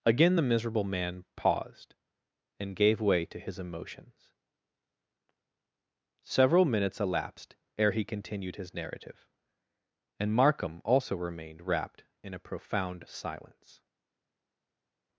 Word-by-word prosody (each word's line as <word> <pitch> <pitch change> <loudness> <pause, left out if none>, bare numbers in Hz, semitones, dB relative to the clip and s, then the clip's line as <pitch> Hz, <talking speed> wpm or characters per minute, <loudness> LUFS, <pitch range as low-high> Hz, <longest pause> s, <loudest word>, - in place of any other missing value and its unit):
Again 165 +11 +6
the 170 - +4
miserable 115 -4 +1
man 90 -2 -3
paused, - - -1 0.6
and 100 -1 -7
gave 105 +2 +5
way 90 -5 +3
to - - -12
his - - -9
emotions. 85 -3 -11 1.9
Several 165 +8 +5
minutes 105 - 0
elapsed 90 -4 -3 0.2
ere 105 -1 +5
he 110 0 -1
continued 100 -3 -6
his 95 -2 -10
narrative; 80 -1 -9 0.9
and 105 +1 -1
Markham 125 - +3
also 125 -3 +3
remained 85 -2 -8
wrapped 90 -3 -3 0.2
in - - -11
a - - -7
profound 90 -3 -5
silence. - - -11
100 Hz, 110 wpm, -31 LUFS, 90-115 Hz, 1.9 s, Again